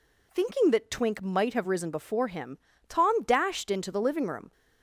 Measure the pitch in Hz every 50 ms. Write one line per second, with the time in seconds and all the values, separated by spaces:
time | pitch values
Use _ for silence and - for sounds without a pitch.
0 | _ _ _ _ _ _ _ - 381 508 - 571 466 330 226 214 - _ - -
1 | 247 220 214 - 190 190 185 185 214 247 240 247 180 185 190 175 175 165 151 156
2 | - - 220 220 254 220 175 165 123 123 135 _ _ _ _ _ _ _ - 330
3 | 339 403 453 453 - - 240 262 339 392 359 - - - 196 196 185 185 - 202
4 | 220 262 294 320 269 175 139 107 - - _ _ _ _ _ _